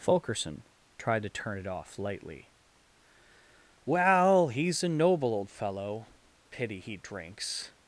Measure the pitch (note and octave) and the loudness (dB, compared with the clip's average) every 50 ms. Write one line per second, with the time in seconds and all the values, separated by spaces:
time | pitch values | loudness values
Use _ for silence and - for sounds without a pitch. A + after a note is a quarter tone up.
0 | - - F3 F3 - - A2 - - E2 D2+ - - _ _ _ _ _ _ - | 4 4 2 2 2 -2 -6 -4 -6 -8 -10 -14 -16 _ _ _ _ _ _ -8
1 | - B2 A2+ A2 G#2+ G2+ - - - A2+ G2+ G2 F#2 F#2+ F#2 E2+ D2+ - - - | -4 -2 -2 -2 -2 -6 -10 -8 -8 -8 -8 -8 -8 -8 -8 -8 -10 -12 -10 -8
2 | G2 G2+ G2+ - - D#2+ D#2+ C2+ - _ _ _ _ _ _ _ _ _ _ _ | -6 -6 -6 -8 -12 -14 -16 -16 -18 _ _ _ _ _ _ _ _ _ _ _
3 | _ _ _ _ _ _ _ - _ _ _ _ _ _ _ _ _ B2 D#3 F3 | _ _ _ _ _ _ _ -20 _ _ _ _ _ _ _ _ _ -2 0 4
4 | F3+ F#3+ F#3+ F3+ F3+ F#3+ G3 F#3 F3 C#3 A2 C3 D#3+ F3+ E3 - - F3 D#3+ D3+ | 6 6 6 8 8 8 8 6 6 4 2 0 0 0 0 0 0 0 2 4
5 | D#3+ F3+ F#3 D#3+ C3+ A#2+ A2 G2+ G2 - - - A2+ G2+ F#2+ G2 G2 G#2 G#2 A2+ | 4 4 4 4 2 0 0 -2 -4 -6 -8 -6 -6 -4 -4 -4 -6 -6 -6 -8
6 | A2 - - _ _ _ _ _ _ _ - - B2 A2 G#2+ F#2 - A#2 G#2+ F2+ | -10 -16 -20 _ _ _ _ _ _ _ -8 -8 -6 -6 -6 -10 -10 -12 -12 -12
7 | - - G#2 F#2+ E2 E2 F#2 - - - - - - - _ _ _ | -12 -12 -12 -12 -12 -12 -12 -12 -10 -8 -8 -10 -12 -14 _ _ _